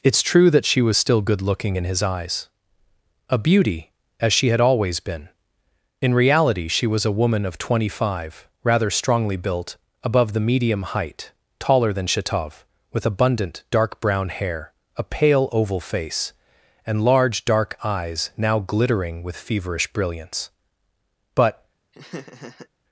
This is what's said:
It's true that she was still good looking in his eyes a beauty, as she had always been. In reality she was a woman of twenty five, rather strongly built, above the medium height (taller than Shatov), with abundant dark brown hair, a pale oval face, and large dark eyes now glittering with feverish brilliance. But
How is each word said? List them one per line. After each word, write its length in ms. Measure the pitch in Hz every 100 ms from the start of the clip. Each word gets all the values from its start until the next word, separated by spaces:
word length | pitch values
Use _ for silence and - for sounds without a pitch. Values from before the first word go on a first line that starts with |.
It's 200 | 135 -
true 260 | - 175 180
that 160 | 147
she 160 | - 131
was 160 | 117 107
still 240 | - 117
good 220 | 104 101
looking 360 | 95 98 107 92
in 80 |
his 180 | 90 90
eyes 460 | 98 92 85 - - _ _ _ _ _ _ _ _
a 80 | 120
beauty, 540 | 123 196 131 80 - _ _ _
as 100 | 113
she 160 | - 127
had 120 | 113
always 400 | 123 123 95 87
been. 280 | - 82 80 _ _ _ _ _ _ _
In 120 | 135
reality 540 | 123 127 151 147 90 82
she 180 | - 117
was 180 | 110
a 80 | 110
woman 320 | 101 120 107 98
of 120 | -
twenty 300 | - 117 107
five, 600 | - 110 92 80 - _ _
rather 280 | 120 117 107
strongly 460 | - - 117 110 92
built, 380 | 95 87 87 - _ _
above 300 | 117 123 113
the 60 | 107
medium 440 | 110 127 120 101
height 480 | 92 107 80 - - _ _ _
(taller 340 | - 131 113
than 140 | 98 92
Shatov), 580 | - - 95 78 - _ _ _
with 140 | 117 110
abundant 580 | 95 127 117 92 - _
dark 320 | 113 110 -
brown 260 | 107 98 92
hair, 460 | - 95 82 76 _ _ -
a 60 |
pale 440 | - - 151 139 135
oval 300 | 113 104 92
face, 540 | - 98 80 - - _ _ _ _ _ -
and 140 | 107
large 460 | 113 131 127 107 -
dark 320 | 110 107 -
eyes 500 | 107 98 85 82 - -
now 240 | 110 110
glittering 640 | 95 107 120 107 85 82
with 120 | 90 -
feverish 520 | - 107 90 85 -
brilliance. 560 | 110 92 82 80 - - _ _ _ _ _ _ _ _ -
But 300 | 117 - _ _ _ - 147 156 135 131 123 - 120 _ _